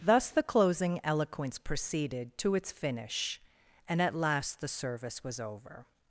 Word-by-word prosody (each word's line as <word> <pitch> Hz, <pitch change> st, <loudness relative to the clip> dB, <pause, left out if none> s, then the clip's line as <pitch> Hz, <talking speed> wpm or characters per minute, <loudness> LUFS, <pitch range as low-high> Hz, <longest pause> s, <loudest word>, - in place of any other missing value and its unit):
Thus 230 Hz, +7 st, +7 dB
the 310 Hz, -, +4 dB
closing 180 Hz, -, +4 dB
eloquence 150 Hz, -3 st, -1 dB
proceeded 130 Hz, -5 st, -3 dB
to 200 Hz, -1 st, +3 dB
its 190 Hz, +1 st, -1 dB
finish, 120 Hz, -7 st, -3 dB, 0.5 s
and 170 Hz, +1 st, +2 dB
at 180 Hz, -2 st, +3 dB
last 155 Hz, -3 st, +1 dB
the 145 Hz, -, -5 dB
service 120 Hz, -4 st, -5 dB
was 125 Hz, -2 st, -6 dB
over. 105 Hz, -3 st, -10 dB
150 Hz, 150 wpm, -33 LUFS, 125-175 Hz, 0.5 s, Thus